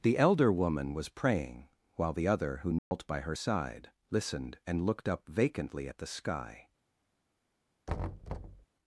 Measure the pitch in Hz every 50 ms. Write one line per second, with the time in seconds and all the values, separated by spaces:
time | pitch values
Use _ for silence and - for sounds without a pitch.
0 | - 117 123 123 135 175 202 151 139 113 95 87 90 85 78 71 69 69 71 80
1 | 76 - _ - - 131 - 82 69 62 62 60 65 - _ _ _ _ _ -
2 | 85 82 76 82 82 95 107 92 82 71 67 69 73 87 82 82 _ _ 90 -
3 | - - 78 71 69 80 78 - - 120 110 90 71 62 55 - 73 - _ _
4 | _ _ - 110 - - - 71 65 62 - - _ - 87 85 87 101 107 -
5 | _ 104 90 - _ - 78 98 120 143 - - 73 60 - 73 69 69 - -
6 | - - - - _ - 85 71 60 55 53 - - _ _ _ _ _ _ _
7 | _ _ _ _ _ _ _ _ _ _ _ _ _ _ _ _ _ - - -
8 | 50 92 92 - - - - - - - - - - _ _ _ _